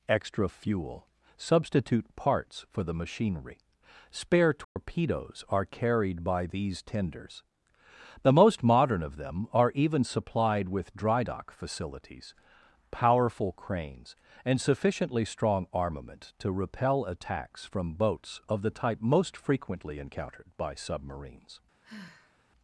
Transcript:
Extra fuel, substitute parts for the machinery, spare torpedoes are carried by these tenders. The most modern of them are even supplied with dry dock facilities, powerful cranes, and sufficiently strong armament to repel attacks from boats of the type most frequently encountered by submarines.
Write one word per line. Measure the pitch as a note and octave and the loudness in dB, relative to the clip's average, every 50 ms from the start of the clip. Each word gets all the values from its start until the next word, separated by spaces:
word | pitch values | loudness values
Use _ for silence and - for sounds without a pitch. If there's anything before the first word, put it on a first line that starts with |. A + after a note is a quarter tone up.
| _ - | _ 2
Extra | A2 G#2+ - - - - G2+ F2+ | 0 0 0 -4 -2 -2 -2 -2
fuel, | - - - G#2+ G#2 F#2 - B1 A#1+ - _ _ _ _ _ _ _ | -2 -6 -4 -2 -2 -2 -4 -8 -10 -14 _ _ _ _ _ _ _
substitute | _ - - E3 E3+ D3+ - - D3 - - B2 A2+ - _ _ | _ 0 4 4 4 4 4 0 0 2 4 0 0 0 _ _
parts | - - C#3+ B2+ E2 - _ - - - _ | -4 0 0 0 0 -2 _ -16 -20 -20 _
for | - A2 F2+ | -6 -4 -4
the | D#2+ E2 | -2 -2
machinery, | E2 E2+ - - - A#2 G#2+ F#2 D2+ C2 - - _ _ _ _ _ _ - - - - _ | -4 -4 -6 -4 -4 -2 -2 -2 -4 -8 -12 -16 _ _ _ _ _ _ -20 -20 -20 -20 _
spare | - - - - F3+ F3 F3 D#3+ D3 | -14 -14 -2 2 4 6 6 4 2
torpedoes | - - _ _ - _ - - E3+ E3+ C3+ F2 C#2 C2+ - - - - | 0 -6 _ _ -12 _ -6 -2 -2 0 0 0 -4 -4 -10 -14 -18 -6
are | - G2+ G2 F#2+ | -2 0 0 0
carried | - - - B2 A#2 A#2+ A2+ G#2 F#2+ F2+ E2+ E2+ | -2 -6 -4 -2 0 2 2 0 0 -2 -2 -2
by | F#2+ F2+ F2 F2+ | -2 0 0 -2
these | E2+ F#2 G2 G2+ G2 F2+ - | -4 -4 -4 -4 -4 -4 -6
tenders. | - - - G#2 F#2+ E2 - - A2 - - - _ _ _ _ _ _ _ _ _ - - - - - - - - | -10 -6 -4 -2 -2 -2 -4 -8 -16 -16 -18 -20 _ _ _ _ _ _ _ _ _ -20 -20 -20 -20 -20 -20 2 4
The | C3+ C3+ | 6 8
most | D#3+ G3+ A3+ - - - | 10 8 8 6 4 4
modern | A#2 A#2 B2 D3 C3 A2+ F2 D#2 | 6 6 6 6 4 2 -2 -2
of | D2 C#2 | -4 -6
them | C#2+ C#2+ C2+ D#2 F2+ A2 - - | -8 -8 -6 -4 -6 -6 0 4
are | A2+ A#2+ A#2+ | 4 4 4
even | - C#3 D3 D#3+ D3+ C#3+ A#2+ | 4 2 0 2 2 2 0
supplied | - - A2+ - - - A#2 A2+ A2 G#2+ G#2 G2 F2+ | 0 0 -4 -4 -2 0 2 2 2 2 0 -2 -2
with | F#2+ G2 F2 - _ | -2 -4 -4 -6 _
dry | G2+ G2 A2 A2+ B2 | -2 0 2 2 2
dock | A#2 E2 B1+ - - - | 0 -4 -6 -10 -12 -16
facilities, | - - F2+ E2+ - - E2+ D2 C#2 D2 - - C2 B1 - - - _ _ _ _ _ _ _ _ _ _ _ | -14 -12 -12 -12 -8 -8 -8 -8 -10 -12 -16 -16 -18 -18 -18 -20 -20 _ _ _ _ _ _ _ _ _ _ _
powerful | - - A#2+ A#2 B2 B2 B2 A#2 - - A2+ F#2+ | -6 2 4 4 6 6 4 0 0 -2 -4 -4
cranes, | - - - - G2+ F2 D#2+ C#2+ C2+ B1 B1 - - _ _ _ - - - | -4 -8 -8 -6 -4 -4 -4 -8 -12 -16 -20 -20 -20 _ _ _ -20 -6 0
and | B2+ C3 B2 | 0 0 2
sufficiently | - - C3+ - - G3 - - F#3 D3+ B2 A#2 A2 | 4 2 2 4 2 0 2 2 -4 -2 0 -2 -2
strong | - - - A#2 A2 G2+ F#2+ F2+ - - | -2 -2 0 2 2 2 2 0 -2 -2
armament | F2+ F2 E2+ D#2+ C#2+ B1 A#1 - - - - _ _ | -2 -2 -2 -4 -6 -10 -14 -18 -18 -20 -20 _ _
to | - G2+ | -4 -2
repel | F#2 F#2+ F#2+ F2 - - B2+ C3 C#3 C#3 A2+ | -2 -2 -4 -4 -4 -2 0 0 0 0 -2
attacks | F#2 F2+ - - - A2 - C2+ - - - - | -4 -8 -8 -6 -6 -6 -6 -6 -10 -14 -20 -20
from | - - G2+ F2+ E2+ D#2 | -8 -6 -4 -4 -4 0
boats | E2+ A2 G#2+ F2+ - - - - - _ | 0 0 0 0 -2 -8 -18 -18 -18 _
of | - A2 G#2 | -4 -4 -2
the | G2 A2 | -2 -4
type | - - - A#2 A2 G2 | -4 -2 -2 -2 -2 -2
most | A2 A#2 C#3 F3+ F#3 - - | 0 2 2 2 2 0 -8
frequently | - _ - C#3 C3 - - F#2 F2 - D2+ D2 | -8 _ -2 -2 -2 -2 -8 -10 -8 -8 -10 -10
encountered | C#2+ C#2+ C2+ - - D2+ - - - - - _ | -8 -10 -10 -8 -8 -8 -8 -12 -20 -20 -20 _
by | - E2 D2 C#2+ | -6 -6 -6 -6
submarines. | - - - E2+ D2 C#2 C#2 C2+ C#2+ C#2 C2 C2 - _ _ - - _ _ _ _ _ _ A3 G#3 F#3 E3+ - - _ _ _ _ _ _ _ _ | -8 -8 -8 -6 -6 -6 -10 -12 -12 -14 -16 -18 -20 _ _ -20 -20 _ _ _ _ _ _ -18 -18 -18 -18 -20 -20 _ _ _ _ _ _ _ _